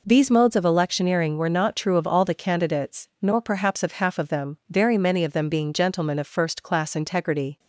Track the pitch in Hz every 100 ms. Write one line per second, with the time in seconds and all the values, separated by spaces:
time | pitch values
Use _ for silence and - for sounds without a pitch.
0 | 196 247 269 233 240 220 175 170 180 -
1 | 180 180 160 151 165 175 - - 196 175
2 | 160 175 185 160 196 175 165 151 135 -
3 | - _ 196 226 233 196 196 - 180 -
4 | 185 - 147 147 143 147 _ 190 226 220
5 | 180 185 160 160 151 156 151 151 180 180
6 | 156 147 143 - 165 - - 165 156 156
7 | 156 185 170 147 139 143